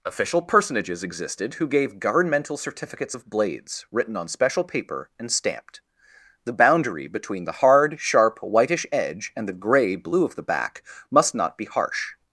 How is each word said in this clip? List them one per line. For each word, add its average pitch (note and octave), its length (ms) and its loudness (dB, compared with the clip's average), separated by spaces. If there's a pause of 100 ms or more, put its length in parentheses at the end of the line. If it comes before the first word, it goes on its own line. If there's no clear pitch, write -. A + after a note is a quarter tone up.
Official A2 380 -2
personages G#2 640 2
existed F2 520 -8
who D#3+ 120 -4
gave B2+ 320 -2
governmental D3 580 0
certificates - 580 -10
of A#2+ 160 -14
blades, G2+ 640 -4
written A2 240 -2
on E2+ 140 -6
special C3+ 340 0
paper D#2 560 -8
and A#2 100 -12
stamped. - 520 -6 (640)
The A#2+ 80 -6
boundary A#2+ 560 4
between G2 340 -6
the F#2+ 100 -6
hard, C#3+ 460 6
sharp, A2 420 4
whitish A#2+ 520 2
edge F#2+ 420 -4
and G#2+ 140 -6
the F#2 40 -6
gray G2+ 440 2
blue D#3 280 0
of - 120 -6
the C3 60 -10
back C#2 400 -4 (280)
must C#3+ 240 4
not F#2+ 220 -2
be G#2+ 80 -8
harsh. - 500 -4 (180)